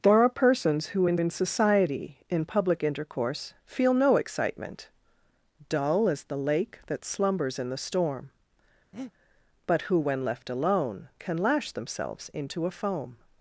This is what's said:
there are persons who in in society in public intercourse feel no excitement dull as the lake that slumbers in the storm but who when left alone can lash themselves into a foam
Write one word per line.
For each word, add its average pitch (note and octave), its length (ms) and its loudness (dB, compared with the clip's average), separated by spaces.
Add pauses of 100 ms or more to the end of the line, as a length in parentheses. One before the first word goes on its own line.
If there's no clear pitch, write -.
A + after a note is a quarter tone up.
there G#3+ 200 8
are B3 60 4
persons G#3 580 2
who F#3+ 180 0
in F3 140 2
in E3+ 140 0
society F#3+ 880 0 (100)
in D#3+ 160 0
public F3+ 380 0
intercourse D3 680 -4 (120)
feel B3+ 280 2
no B3+ 240 4
excitement - 720 -4 (800)
dull D#3 400 2
as C#3+ 160 -2
the C#3 120 -8
lake D3 500 -2
that - 180 -6
slumbers F#3+ 520 -2
in B2 120 -4
the C3 80 -6
storm C3+ 540 -4 (1400)
but E3+ 140 2
who F3+ 180 2
when C#3 240 -2
left A#2+ 260 -4
alone C3+ 600 -2 (100)
can E3 180 -4
lash A#3 320 -2
themselves - 640 -8
into D3+ 320 -6
a F#3 60 -4
foam C#3+ 460 -6 (220)